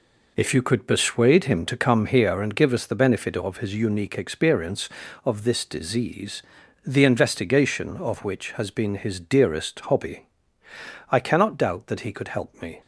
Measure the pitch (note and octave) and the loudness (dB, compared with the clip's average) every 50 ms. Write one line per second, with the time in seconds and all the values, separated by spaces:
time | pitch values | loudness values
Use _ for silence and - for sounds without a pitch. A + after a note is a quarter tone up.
0 | _ _ _ _ _ _ _ - G#2+ - - C3 B2 - C3+ G#2+ - - A#2 - | _ _ _ _ _ _ _ -2 0 2 2 0 2 2 0 0 2 -2 0 0
1 | - - - - A#2 B2 D#3 F#3 - - - E2+ E2+ - B2+ - - C3 A#2+ A2 | 0 -2 0 4 6 6 6 4 2 -2 -2 -2 -2 -6 -6 2 4 6 6 6
2 | G#2+ - - B2+ A2 F#2 F2+ F#2+ G#2 G#2+ G#2+ - D3+ C3+ A#2+ A2+ - - A#2 G2+ | 4 4 4 4 4 4 2 0 -2 -4 2 2 2 2 2 -2 -2 -4 0 4
3 | C3 C3 A2+ - - - E2+ F2+ F2 F#2+ F#2+ - - F#2+ G2+ G#2+ A2+ A2 G#2 G#2 | 4 4 4 2 0 -6 -6 -4 -6 -6 -6 -6 -8 -6 -2 -2 0 0 0 -2
4 | G#2 F#2+ - G#2+ F#2 - - _ D#3+ D#3+ D3 F#2+ D#2+ E2+ B2 - - - - - | -4 -4 -6 -8 -8 -8 -4 _ 2 2 2 2 -2 -6 -6 -6 -8 -10 -12 -16
5 | - - - - _ B2+ A2+ G#2 G#2 B2 A#2+ - - _ - - D#2+ E2+ G#2 A#2+ | -18 -18 -20 -4 _ -4 -4 0 -2 -2 -2 -2 -4 _ -10 -10 -8 -4 -4 -4
6 | A#2+ F#2 - - G2 G2+ - - _ _ - - - _ _ _ _ - C3 C#3+ | -4 -4 -8 -12 -12 -12 -12 -14 _ _ -20 -20 -20 _ _ _ _ -2 4 6
7 | C#3 C3+ B2 A2+ D3 A2+ - - G#2 F2 B2+ C#3+ C#3 - - - - - - - | 6 6 6 4 2 2 2 -6 -2 2 2 2 2 2 -2 -6 -8 -10 -10 -8
8 | F3+ B2 G2+ - - G#2 F#2+ - - - - - A2+ G2 _ - A2 G2+ G2+ F#2+ | -6 -6 -6 -6 -6 -8 -8 -8 -12 -12 -8 -8 -8 -6 _ -4 -4 -4 -4 -6
9 | - A2 F#2 F2+ E2+ _ C3 C#3 B2+ F2 D#2 D#2 - - - - - - C#3 - | -6 -8 -8 -8 -6 _ 4 6 6 4 2 -4 -6 -8 -12 -12 -2 -2 -2 -2
10 | - - - - _ _ _ _ _ _ _ _ _ - - - - - - - | -2 -6 -12 -14 _ _ _ _ _ _ _ _ _ -20 -20 -18 -18 -18 -18 -20
11 | - _ - B2 - - D3+ E3+ G3+ G#3+ F#3 C#3+ C#3 G2 F2 - _ - A2 F#2 | -4 _ 0 0 2 2 2 2 2 0 0 -2 -2 -2 -2 -6 _ -8 -8 -6
12 | - A2 F#2+ - G2+ - - G#2 - - _ _ F2+ E2 D#2 - _ | -6 -10 -10 -10 -12 -8 -8 -8 -8 -8 _ _ -14 -14 -14 -16 _